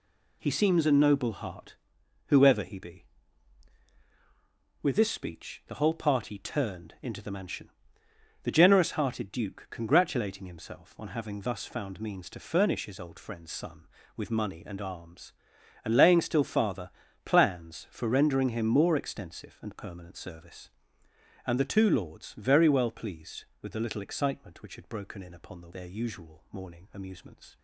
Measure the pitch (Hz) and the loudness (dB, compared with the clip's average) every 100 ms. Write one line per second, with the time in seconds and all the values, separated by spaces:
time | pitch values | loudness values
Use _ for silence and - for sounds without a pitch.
0 | _ _ _ _ 143 - 202 175 151 143 | _ _ _ _ -4 2 4 4 6 6
1 | 147 143 120 101 101 92 - - _ _ | 6 4 0 -4 -8 -10 -18 -20 _ _
2 | _ _ _ 143 135 107 87 98 90 85 | _ _ _ 8 8 6 -2 -8 -12 -18
3 | _ _ _ _ _ - - _ _ _ | _ _ _ _ _ -20 -20 _ _ _
4 | _ _ _ _ _ _ _ _ 143 160 | _ _ _ _ _ _ _ _ 0 2
5 | 220 - - 82 - - _ - 151 160 | 2 0 -8 -10 -14 -16 _ 0 0 2
6 | 156 131 - 101 - 151 117 90 87 - | 0 0 -2 -12 -4 -2 -2 -4 -14 -10
7 | 123 107 104 98 92 - 85 _ _ _ | -8 -8 -6 -8 -8 -12 -14 _ _ _
8 | _ _ _ _ - 147 185 202 165 - | _ _ _ _ -2 6 8 8 4 0
9 | 139 - 110 127 101 - - - 107 156 | -2 -2 -6 -4 -4 -6 -16 -8 2 4
10 | 185 131 104 - 95 85 - 90 - - | 4 -2 -2 -6 -12 -12 -14 -14 -16 -14
11 | 104 110 110 101 110 113 - 120 98 92 | -8 -6 -6 -4 -4 -6 -6 -8 -8 -6
12 | 110 95 87 - - 170 202 131 - 98 | -6 -6 -10 -14 -2 0 2 0 -6 -10
13 | 87 - - 87 80 - 85 80 - _ | -12 -12 -12 -12 -10 -10 -10 -14 -20 _
14 | _ - 104 110 104 85 - 98 98 87 | _ -8 -2 0 -2 -6 -10 -6 -6 -8
15 | 85 85 - _ _ _ _ - 113 117 | -12 -20 -20 _ _ _ _ -10 0 6
16 | 170 175 - 156 135 143 107 95 90 _ | 8 6 4 0 2 0 0 -4 -12 _
17 | _ _ - 175 123 90 82 - - - | _ _ 2 4 4 2 -12 -16 -18 -4
18 | 117 127 151 135 131 113 110 123 175 156 | 0 4 4 2 0 0 2 4 4 0
19 | - - 87 - 82 _ 110 - 101 87 | -4 -10 -10 -12 -18 _ -12 -10 -10 -10
20 | 85 - 92 82 80 - - _ _ _ | -14 -12 -12 -12 -16 -20 -20 _ _ _
21 | _ _ _ _ - 127 135 214 220 135 | _ _ _ _ -2 0 2 4 6 4
22 | 82 82 - - 104 147 165 135 120 - | 0 -10 -16 -6 4 6 6 4 0 -2
23 | 110 82 80 - - _ - 110 113 113 | -8 -8 -14 -18 -18 _ -8 -6 -4 -6
24 | 98 - 143 139 98 - 98 - - 107 | -8 -2 -2 -2 -14 -16 -16 -16 -10 -10
25 | 98 101 90 85 - 90 85 92 90 101 | -8 -12 -12 -16 -14 -14 -12 -12 -10 -6
26 | 117 - 80 78 _ 95 92 85 90 101 | -6 -6 -16 -20 _ -10 -10 -12 -16 -12
27 | 95 92 95 92 - _ | -10 -12 -16 -20 -20 _